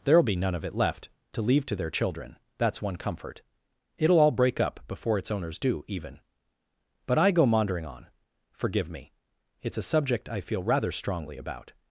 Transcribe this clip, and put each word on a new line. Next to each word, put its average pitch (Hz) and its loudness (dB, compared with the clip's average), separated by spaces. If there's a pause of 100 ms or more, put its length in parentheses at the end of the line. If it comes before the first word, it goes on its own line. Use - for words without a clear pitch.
There'll 160 6
be 107 0
none 90 0
of 82 -4
it 85 -6
left 98 -2 (240)
to 117 -4
leave 131 2
to - -2
their 85 -4
children, 78 -4 (200)
that's 113 -2
one 98 -4
comfort. 80 -8 (540)
It'll 165 4
all 151 6
break 127 2
up 95 0
before 107 -2
its 95 -4
owners 90 -4
do, 107 0
even. 76 -6 (840)
But 127 2
I 190 4
go 170 6
maundering 101 2
on. 64 -12 (440)
Forgive 95 0
me. 73 -10 (500)
It's - -4
a 110 -2
subject 135 0
I 107 -4
feel 95 -4
rather 113 2
strongly 78 -4
about." 64 -10 (160)